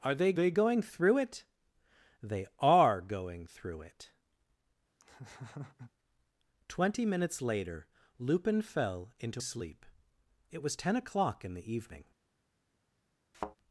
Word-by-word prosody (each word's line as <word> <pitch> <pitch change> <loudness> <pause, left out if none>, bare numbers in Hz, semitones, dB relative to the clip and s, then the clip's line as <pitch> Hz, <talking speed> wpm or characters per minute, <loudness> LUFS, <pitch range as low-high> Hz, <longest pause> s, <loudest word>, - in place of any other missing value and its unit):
"Are 135 +1 +1
they 185 +5 +3
they 180 0 +3
going 220 +4 +3
through 215 +3 +3
it?" 265 -3 -4 0.8
"They 105 -3 -6
are - - +7
going 90 -3 -9
through 80 -1 -12
it." 80 - -20 2.6
Twenty 200 +7 0
minutes 175 -6 -1
later 95 -9 -4 0.3
Lupin 180 - +1
fell 120 - -4
into 115 +1 -7
sleep. 120 -10 -8 0.6
It 160 -2 -12
was 145 -2 -2
ten 180 +9 -1
o'clock 200 - -2
in 95 - -9
the 90 +6 -10
evening. 80 -11 -9
135 Hz, 110 wpm, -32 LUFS, -, 2.6 s, are